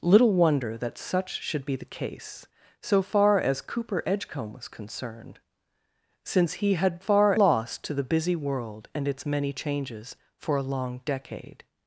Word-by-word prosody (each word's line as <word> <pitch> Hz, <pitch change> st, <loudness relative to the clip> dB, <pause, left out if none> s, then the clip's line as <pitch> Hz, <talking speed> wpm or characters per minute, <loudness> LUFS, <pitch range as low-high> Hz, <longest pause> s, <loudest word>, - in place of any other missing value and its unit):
Little 210 Hz, +5 st, +8 dB
wonder 145 Hz, -11 st, +3 dB
that 120 Hz, 0 st, -5 dB
such 185 Hz, 0 st, -2 dB
should 150 Hz, -3 st, -3 dB
be 135 Hz, 0 st, -2 dB
the -, -, -9 dB
case, -, -, -9 dB, 0.3 s
so 195 Hz, -2 st, +3 dB
far 205 Hz, +1 st, +5 dB
as 135 Hz, -2 st, 0 dB
Cooper 230 Hz, -7 st, -3 dB
Edgecombe 150 Hz, -, -3 dB
was -, -, -11 dB
concerned, 115 Hz, +1 st, -10 dB, 0.9 s
since 175 Hz, -4 st, +2 dB
he 200 Hz, -1 st, +1 dB
had 180 Hz, -1 st, 0 dB
far 205 Hz, +1 st, +5 dB
lost 145 Hz, -, +3 dB
to 150 Hz, -, -4 dB
the 140 Hz, -, 0 dB
busy 160 Hz, +6 st, +1 dB
world 125 Hz, -9 st, -5 dB
and 140 Hz, -1 st, -2 dB
its 135 Hz, -1 st, -4 dB
many 145 Hz, -1 st, -1 dB
changes 135 Hz, -6 st, -5 dB, 0.2 s
for 150 Hz, -, -2 dB
a 135 Hz, -1 st, -1 dB
long 130 Hz, -2 st, -4 dB
decade. 135 Hz, -2 st, -6 dB
145 Hz, 160 wpm, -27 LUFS, 130-185 Hz, 0.9 s, Little